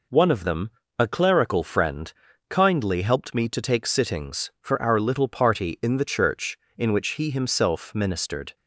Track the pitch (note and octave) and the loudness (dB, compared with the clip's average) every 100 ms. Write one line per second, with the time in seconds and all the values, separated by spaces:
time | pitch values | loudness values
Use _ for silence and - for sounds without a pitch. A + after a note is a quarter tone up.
0 | _ C3+ F3+ A#2 F2 E2 G#2 _ _ - | _ 4 4 2 0 -4 -6 _ _ -2
1 | A#2 - F#3 F3+ A#2 F#2 - G2 E2 C#2+ | -2 2 4 4 2 0 0 0 0 -2
2 | D#2+ _ _ _ _ - F#3+ E3+ G#2 F2+ | -10 _ _ _ _ 2 4 4 0 0
3 | G2+ B2+ - A#2+ A#2 - A#2 A#2+ - - | 2 0 0 -4 -2 -4 0 0 0 -2
4 | A#2+ E2+ C#2+ - - _ - C3 A#2 A2 | 0 -2 -6 -10 -12 _ -4 -2 2 2
5 | A2 C3+ C3+ - B2 G#2+ F2 - A#2 C3 | 2 0 -2 2 2 2 -4 -2 -2 -2
6 | C#3 - F2 - - - _ - A#2 G#2 | -2 0 0 0 -10 -12 _ -4 0 0
7 | - - D#3 C3 B2+ - G2+ D#2+ - G#2+ | -2 -4 -4 -2 -4 0 0 0 -6 -2
8 | G2+ E2+ - C#2+ C#2+ _ | -2 -2 -6 -8 -10 _